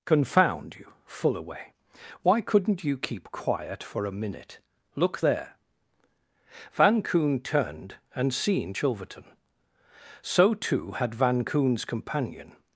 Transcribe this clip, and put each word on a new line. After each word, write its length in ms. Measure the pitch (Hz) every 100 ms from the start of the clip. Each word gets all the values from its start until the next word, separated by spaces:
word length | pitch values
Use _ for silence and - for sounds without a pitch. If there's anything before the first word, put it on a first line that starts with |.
Confound 720 | - 151 135 - 165 80 - -
you, 160 | - _ _
Fullaway! 640 | - 156 95 82 80 - _ _ - - -
why 180 | 175 226
couldn't 420 | - 208 185 190
you 140 | 147 135
keep 340 | - 101 -
quiet 520 | - - 87 78 98
for 220 | - 110
a 60 | 101
minute? 480 | 98 107 78 - - _ _ _
Look 240 | - 175 -
there!" 380 | 156 92 69 _ _ _ _ _ _ _ _ _ _ - -
Van 300 | - 170 226
Koon 400 | - 175 151 135
turned 540 | - 147 90 78 92 - _
and 180 | 135 131
seen 400 | - - 175 87
Chilverton. 540 | 101 143 104 95 - - _ _ _ _ _ _ - - -
So, 320 | - - 202
too, 400 | 226 - 117 85
had 220 | 95 120
Van 300 | 110 127 123
Koon's 400 | - 147 135 120
companion. 720 | - 117 - 151 110 76 - - _